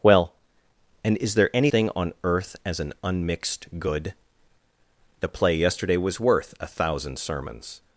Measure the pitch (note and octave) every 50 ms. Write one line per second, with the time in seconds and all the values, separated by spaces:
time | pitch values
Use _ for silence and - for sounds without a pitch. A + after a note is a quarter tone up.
0 | - G#2 G2+ F#2 F2 - _ _ _ _ _ _ _ _ _ _ _ _ _ _
1 | - A2 G#2+ - - A2 G#2 A2 G2+ - - B2 C#3 D3 B2 A2 A2 G#2+ - F#2
2 | F2+ E2+ - _ - F2+ F2 F2+ F#2+ - - - _ F#2+ E2+ - D#2+ D2 - _
3 | - F#2 F#2 F2+ E2+ E2+ F2 - - - - - - - - E2+ - - D2+ D2+
4 | D#2+ - - _ _ _ _ _ _ _ _ _ _ _ _ _ _ _ _ _
5 | _ _ _ _ - - - - G2+ F2+ E2 D#2+ E2+ F#2 - - - F2+ F2 F2+
6 | F2+ F#2+ F2 - A2 B2 A2+ D#2 - - - _ - - - - E2+ D#2+ D2+ C#2+
7 | C#2 C#2+ C2+ - - - D#2 C#2 C2+ - A1+ A1+ - - - - _ _ _